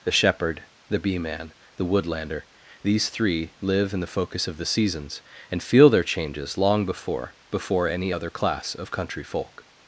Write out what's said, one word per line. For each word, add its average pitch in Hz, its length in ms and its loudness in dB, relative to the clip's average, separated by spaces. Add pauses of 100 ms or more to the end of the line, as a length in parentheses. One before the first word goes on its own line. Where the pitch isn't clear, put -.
The 90 80 0
shepherd, 87 520 2 (260)
the 101 100 0
bee 92 200 0
man, 80 340 -8 (240)
the 92 80 0
woodlander, 80 600 -2 (380)
these 107 260 2
three 82 520 0
live 98 320 0
in 98 60 -2
the 87 80 -4
focus - 400 -4
of 85 100 -8
the 80 80 -6
seasons, 82 560 -2 (300)
and 90 100 -4
feel 135 300 8
their 98 120 4
changes 73 540 -4
long 101 300 4
before 80 480 -6 (160)
before 90 360 0
any 92 260 -2
other 85 200 -4
class - 440 -4
of - 160 -10
country 87 340 -6
folk. - 400 -8 (240)